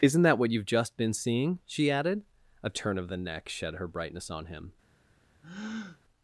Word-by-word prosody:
Isn't 145 +5 +8
that 160 -3 +9
what 120 -2 +4
you've 115 -3 0
just 115 +2 +2
been 110 -2 +1
seeing?" 130 - +1
she 150 -1 +3
added, 175 +9 +2 0.4
a - - -2
turn 105 -3 -1
of 90 -1 -5
the 95 0 -5
neck 85 -3 -7
shed 80 -1 -5
her 90 0 -6
brightness 85 -2 -7
on 80 0 -7
him. 85 +1 -13
110 Hz, 185 wpm, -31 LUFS, 90-140 Hz, 0.4 s, that